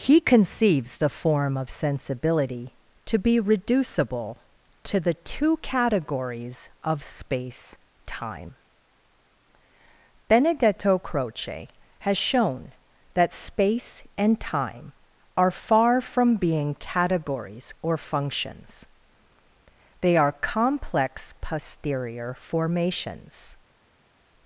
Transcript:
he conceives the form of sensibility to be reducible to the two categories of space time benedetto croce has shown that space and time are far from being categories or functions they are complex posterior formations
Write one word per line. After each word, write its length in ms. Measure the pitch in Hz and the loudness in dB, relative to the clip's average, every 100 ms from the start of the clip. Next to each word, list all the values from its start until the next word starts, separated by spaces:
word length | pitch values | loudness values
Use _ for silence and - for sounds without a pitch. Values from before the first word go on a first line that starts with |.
he 180 | - 320 | 6 6
conceives 760 | - 240 190 - 220 143 120 - | 8 6 6 4 4 4 0 -2
the 160 | 147 | -2
form 420 | - 165 147 143 | 0 0 2 2
of 140 | 135 131 | -2 -6
sensibility 1040 | - 147 143 - 127 160 160 135 123 127 _ _ _ | -4 -2 -2 -4 -2 0 0 0 -4 -10 _ _ _
to 140 | - 220 | -2 0
be 200 | 233 233 | 4 2
reducible 1000 | 202 214 - 262 254 - 135 123 107 113 _ _ _ _ | 4 0 2 0 2 -2 -2 -2 -6 -10 _ _ _ _
to 140 | - 196 | -4 0
the 140 | 175 | 0
two 460 | 170 - - 311 320 | -2 -8 -2 0 0
categories 1080 | - 262 240 208 147 135 127 117 120 123 - _ | -2 -2 0 0 -2 -6 -4 -8 -10 -12 -16 _
of 200 | 160 156 | -4 -4
space 720 | - - - 127 127 - - - _ _ - | -6 -16 -6 -4 -4 -14 -20 -20 _ _ -12
time 500 | - 117 85 - 131 _ _ _ _ _ _ _ _ _ _ _ _ _ _ _ _ _ | -10 -10 -10 -14 -18 _ _ _ _ _ _ _ _ _ _ _ _ _ _ _ _ _
benedetto 680 | 226 302 311 226 196 196 185 | 4 4 4 2 2 0 0
croce 720 | - 147 123 - - 80 98 _ _ _ | 0 -4 -4 -8 -10 -10 -14 _ _ _
has 180 | - 196 | -2 0
shown 560 | - 254 190 127 - - _ _ _ | 2 2 2 -2 -12 -20 _ _ _
that 180 | - 175 | 2 2
space 720 | - - - 196 233 - - - - | 0 -6 0 2 0 -6 -16 -14 0
and 200 | 208 226 | 2 2
time 540 | - 147 123 120 - _ _ _ _ - | 0 -2 -4 -8 -18 _ _ _ _ 2
are 120 | 185 | 2
far 520 | - - 220 240 247 | 0 2 4 6 2
from 340 | - - 240 220 | 0 2 4 4
being 380 | 170 160 147 | 2 2 0
categories 1000 | 147 - 180 180 180 151 135 98 110 - - | -4 -4 0 2 0 -2 -6 -6 -12 -16 -8
or 160 | 165 165 | -4 -4
functions 920 | - 147 143 - - - - - - _ _ _ _ _ _ _ _ _ _ _ | -2 -4 -2 -4 -6 -10 -18 -20 -20 _ _ _ _ _ _ _ _ _ _ _
they 160 | 180 170 | 4 4
are 140 | 143 | 4
complex 1000 | - - 220 240 285 - 151 131 - - - | 0 -4 0 0 0 -2 0 -2 -4 -14 -10
posterior 960 | - 156 - - 147 135 120 117 120 | -6 -6 -6 -8 -4 -4 -4 -6 -8
formations 1200 | 127 - 165 160 175 175 170 - 69 - - - - _ _ _ _ _ _ _ _ | -10 -4 -2 0 0 0 -2 -6 -10 -16 -16 -16 -18 _ _ _ _ _ _ _ _